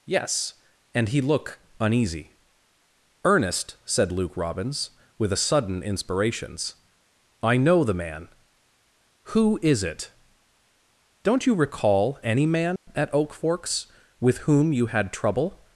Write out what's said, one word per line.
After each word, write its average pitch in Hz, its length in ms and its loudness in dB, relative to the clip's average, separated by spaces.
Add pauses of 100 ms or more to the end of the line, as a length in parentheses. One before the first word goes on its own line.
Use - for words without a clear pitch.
"Yes, - 500 -4 (380)
and 117 160 2
he 139 120 2
look - 380 -2 (200)
uneasy." 107 540 0 (880)
"Ernest," 160 640 0
said 95 260 0
Luke 90 240 -2
Robbins, 95 560 -6 (260)
with 104 140 0
a 95 60 0
sudden 95 460 0
inspirations, 101 920 -4 (680)
"I 117 140 4
know 160 260 4
the 110 100 0
man." 85 360 -8 (1040)
"Who 220 280 2
is 139 220 2
it?" 80 280 -8 (1120)
"Don't 247 220 0
you 247 80 4
recall 123 720 2
any 117 220 2
man 165 500 -2
at 147 180 -2
Oak 147 200 0
Forks - 540 -4 (320)
with 120 200 2
whom 151 340 4
you 120 140 0
had 107 260 -2
trouble?" 120 500 -2 (120)